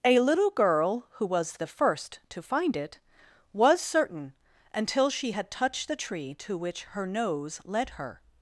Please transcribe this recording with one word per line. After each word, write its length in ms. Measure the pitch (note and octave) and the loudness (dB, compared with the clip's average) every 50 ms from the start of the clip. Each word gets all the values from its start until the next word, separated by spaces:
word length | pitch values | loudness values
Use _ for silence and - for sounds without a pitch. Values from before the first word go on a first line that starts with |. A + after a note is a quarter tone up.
| - | 6
A 160 | B3 B3+ B3 | 6 6 6
little 300 | B3 C4+ D#4 F4 G#4 G4+ | 6 6 4 4 2 2
girl 560 | - - D#4+ F#3 D#3+ D3+ D#3+ F#3 G#3+ A#3+ - _ | 4 4 4 6 6 4 4 2 0 -4 -6 _
who 160 | - - A3 | -6 -6 -2
was 260 | F3+ F3+ F3 E3 - - | 0 0 -2 -2 -2 -6
the 140 | - E3 | -8 -10
first 520 | - - - D4 A#3+ D#3+ - - - - - _ _ | -10 -2 2 2 2 2 0 -6 -14 -16 -20 _ _
to 120 | - F3+ | -14 -14
find 340 | - - B3+ D4 F4+ E4 - | -6 -4 -2 0 0 0 -2
it 220 | D3 C#3+ D#3+ - _ _ _ _ _ - _ _ _ _ _ - | -2 -6 -8 -12 _ _ _ _ _ -20 _ _ _ _ _ 0
was 260 | G3 A3+ C#4 E4+ F4 | 4 6 6 6 4
certain 540 | - - - D#4+ D4+ - F3 D#3 C#3+ C3+ - _ _ _ _ _ _ _ - | 0 0 0 0 0 0 -4 -10 -10 -12 -14 _ _ _ _ _ _ _ -6
until 360 | G#3+ A3 - - C4+ C4 C#4 | -4 -4 -2 2 2 2 2
she 240 | C4+ - - A#3+ | 0 -2 -4 -4
had 180 | G3+ G#3 G3+ _ | -4 -4 -6 _
touched 400 | - - B3+ C4+ C4+ - - | -4 -2 -2 -2 -2 -6 -6
the 80 | - D4+ | -6 -6
tree 400 | D4 - - G#3 E3 C#3+ F#3 C#4 | -6 -6 -8 -8 -8 -8 -10 -12
to 200 | - - - G3+ | -12 -8 -8 -6
which 280 | E3 F3 F3 F3 - - | -4 -4 -6 -6 -8 -16
her 220 | - - G3+ F#3+ | -10 -8 -8 -6
nose 540 | F#3 F#3+ A3+ A#3 G3+ D#3 D3 C#3+ D3+ - - - | -4 -4 -2 -2 -2 -2 -4 -6 -8 -12 -14 -12
led 260 | F3 G3 A3 C4 - | -6 -4 -4 -4 -4
her. 320 | - - C#3+ B2 G2+ - _ _ _ _ | -8 -10 -10 -10 -10 -14 _ _ _ _